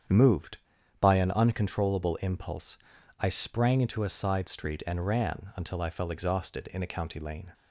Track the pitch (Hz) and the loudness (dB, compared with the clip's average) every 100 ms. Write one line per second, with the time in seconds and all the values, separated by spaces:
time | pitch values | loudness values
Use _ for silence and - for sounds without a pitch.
0 | _ 98 131 80 - - _ _ _ _ | _ 6 6 4 -2 -18 _ _ _ _
1 | 98 95 92 98 117 - 104 - 101 95 | 4 6 4 4 2 2 -2 0 0 2
2 | 87 82 95 92 - 80 - - _ - | 0 -2 -2 -4 -6 -6 -8 -10 _ -20
3 | _ _ 98 - - 117 120 131 123 - | _ _ 0 0 0 2 2 2 0 -2
4 | 104 - 98 95 92 - 78 76 - 87 | -2 0 0 0 -2 -6 -6 -6 -4 -2
5 | 92 113 95 - 98 - 87 87 85 - | 0 0 -2 -4 -10 -10 -6 -4 -4 -4
6 | 87 80 92 92 - 69 - 92 90 - | -6 -2 -2 -2 -2 -8 -8 -8 -6 -6
7 | 80 - 76 78 87 - _ | -6 -6 -8 -10 -12 -20 _